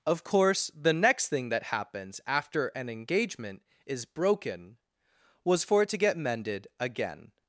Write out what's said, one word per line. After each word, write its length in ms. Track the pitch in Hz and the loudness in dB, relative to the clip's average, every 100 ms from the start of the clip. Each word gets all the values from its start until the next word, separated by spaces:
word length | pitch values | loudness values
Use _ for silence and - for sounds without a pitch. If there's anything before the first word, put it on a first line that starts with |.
Of 180 | - 170 | 0 -2
course 480 | - 196 190 190 - | 2 4 4 2 -4
the 180 | 156 156 | 0 2
next 360 | 160 220 277 - | 6 4 4 0
thing 220 | 139 123 | -2 0
that 160 | 113 | -2
happens 560 | - 113 104 101 95 - - | -2 -4 -4 -10 -10 -12 -2
after 420 | 143 - 156 131 | -2 0 -2 -2
an 200 | 131 123 | -4 -8
engagement 760 | 113 113 185 233 - 107 98 _ _ | -10 -2 -2 -2 -6 -10 -12 _ _
is 200 | - 131 | -8 -8
broken 720 | 117 - 185 208 127 90 87 117 _ _ _ _ _ _ | -6 -2 0 2 -2 -8 -12 -20 _ _ _ _ _ _
was 200 | 175 180 | 2 2
for 200 | - 208 | 4 2
it 60 | 208 | 2
to 80 | 202 | 2
get 200 | 208 170 | 0 0
mended 500 | 139 117 107 101 - _ | -2 -2 -4 -6 -8 _
again. 520 | 123 120 101 76 76 _ | -6 -2 -4 -6 -18 _